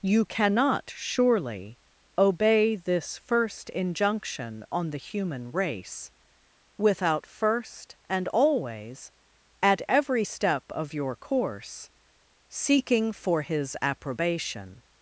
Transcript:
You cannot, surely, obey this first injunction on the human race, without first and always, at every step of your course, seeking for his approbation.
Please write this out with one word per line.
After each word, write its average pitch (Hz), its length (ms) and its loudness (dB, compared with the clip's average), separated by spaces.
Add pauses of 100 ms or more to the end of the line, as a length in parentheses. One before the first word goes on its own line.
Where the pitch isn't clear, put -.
You 208 240 4
cannot, 220 680 2
surely, 127 800 0 (400)
obey 214 580 4
this 180 440 -2
first - 500 -2
injunction 180 1000 -4
on 170 180 -2
the 147 80 -6
human 143 540 -6
race, 143 600 -6 (640)
without 190 500 2
first - 680 -4 (140)
and 185 200 -2
always, 131 840 0 (500)
at 196 260 4
every 262 360 2
step 160 480 0
of 151 220 -6
your 139 220 -4
course, 160 760 -4 (580)
seeking 233 640 2
for 170 300 0
his 147 420 -2
approbation. 135 1000 -4 (180)